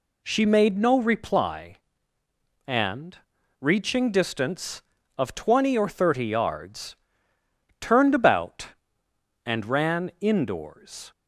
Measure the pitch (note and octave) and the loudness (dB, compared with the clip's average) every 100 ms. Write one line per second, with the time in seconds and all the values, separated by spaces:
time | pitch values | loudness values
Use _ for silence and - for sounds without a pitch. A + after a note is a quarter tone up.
0 | _ _ - - G#3+ G#3+ G#3+ G3 A#3 C4 | _ _ -6 0 4 4 4 2 2 2
1 | A3+ A3+ - F#3+ F2+ A2+ E3 - _ _ | 2 -2 0 0 0 -6 -14 -20 _ _
2 | _ _ _ _ _ _ - A#2+ G2+ A2+ | _ _ _ _ _ _ -4 -2 -2 -4
3 | E3+ - _ _ _ _ C3+ G#3 - B3+ | -14 -18 _ _ _ _ 0 0 0 -2
4 | B3 G3 F3 - C3+ D#3+ - - _ _ | 0 0 -2 -4 -6 -6 -12 -14 _ _
5 | _ - C3+ - - B3+ C4+ B3 G3+ - | _ -6 -6 -4 2 2 4 0 -2 0
6 | F3+ B2+ A2+ A2 F#2+ D#2 E2+ G#2+ - - | 0 0 -2 0 -2 -4 -14 -16 -18 -18
7 | _ _ _ _ _ _ _ _ - A#3+ | _ _ _ _ _ _ _ _ 2 4
8 | C#4 C4 G3 F#2+ E2+ - - _ _ _ | 6 6 4 4 -2 -12 -18 _ _ _
9 | _ _ _ _ - A2+ G#2 C#3 D#3+ E3+ | _ _ _ _ -4 -4 -2 -2 0 -2
10 | F3+ _ G#3 G#3 A#2 F2 D2+ D2+ - - | -6 _ 0 0 0 -6 -10 -18 -20 -20
11 | - _ | -20 _